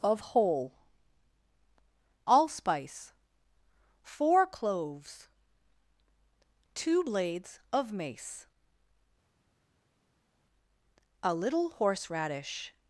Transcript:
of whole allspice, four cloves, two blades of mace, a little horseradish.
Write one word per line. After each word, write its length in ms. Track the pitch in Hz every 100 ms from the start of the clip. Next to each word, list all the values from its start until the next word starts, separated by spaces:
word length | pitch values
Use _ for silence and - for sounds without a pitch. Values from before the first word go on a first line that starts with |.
of 160 | 208 214
whole 540 | - 247 196 147 131 - _ _ _ _ _ _ _ _ _ _ _ _ _ _
allspice, 880 | - 262 311 - - 151 135 - - _ _ _ _ _ _ _ _ _
four 440 | - - 302 370
cloves, 800 | 370 - 214 185 151 143 143 - - _ _ _ _ _ _ _ _ _ _ _ _ _ _
two 300 | - 330 339
blades 560 | 320 202 180 175 185 - _
of 180 | 269 240
mace, 540 | 208 151 113 - - - _ _ _ _ _ _ _ _ _ _ _ _ _ _ _ _ _ _ _ _ _ _ _ _ _ _ _
a 120 | 185
little 360 | 165 208 320 339
horseradish. 1040 | - 202 196 - 160 156 143 139 - - _